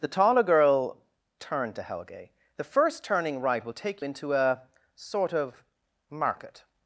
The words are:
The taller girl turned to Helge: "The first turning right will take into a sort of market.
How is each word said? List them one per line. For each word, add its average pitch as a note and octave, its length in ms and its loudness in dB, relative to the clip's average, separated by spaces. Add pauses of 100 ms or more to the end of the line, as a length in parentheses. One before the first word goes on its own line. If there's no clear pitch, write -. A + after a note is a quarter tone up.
The C#3+ 60 -6
taller A3 340 4
girl D3 560 4 (400)
turned B2+ 380 -4
to G2 80 -8
Helge: F#2 480 -12 (260)
"The D3 60 -8
first D4 400 0
turning E3 360 -2
right B2 240 0
will A#2 180 -10
take - 200 -8
into C#3+ 320 -6
a C3 300 2 (340)
sort F#3 360 -4
of C#3+ 300 -4 (480)
market. - 540 -6 (220)